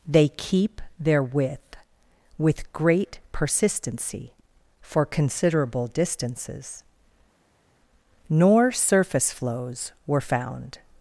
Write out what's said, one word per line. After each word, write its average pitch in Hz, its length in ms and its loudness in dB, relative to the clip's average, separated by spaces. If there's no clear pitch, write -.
They 151 220 6
keep - 520 -2
their 147 240 2
width 131 540 -4
with - 360 0
great 165 460 0
persistency - 1000 -4
for - 240 0
considerable 139 840 0
distances. - 960 -6
Nor 202 420 6
surface - 600 2
flows 123 640 -8
were 143 140 2
found. 127 600 -6